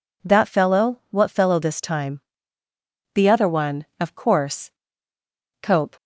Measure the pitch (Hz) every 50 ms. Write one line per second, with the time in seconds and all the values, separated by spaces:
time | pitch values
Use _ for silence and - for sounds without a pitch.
0 | _ _ _ _ _ 180 202 208 226 - - 202 185 185 190 196 220 247 247 _
1 | _ _ - 196 208 - _ - 190 185 180 165 156 156 151 - - - 165 151
2 | 143 139 143 143 _ _ _ _ _ _ _ _ _ _ _ _ _ _ _ _
3 | _ _ _ 202 196 196 214 226 220 180 160 156 151 147 143 147 156 _ _ _
4 | 170 - _ - - 233 202 156 139 139 - - - - _ _ _ _ _ _
5 | _ _ _ _ _ _ _ _ _ _ _ _ - - 196 160 147 - - _
6 | _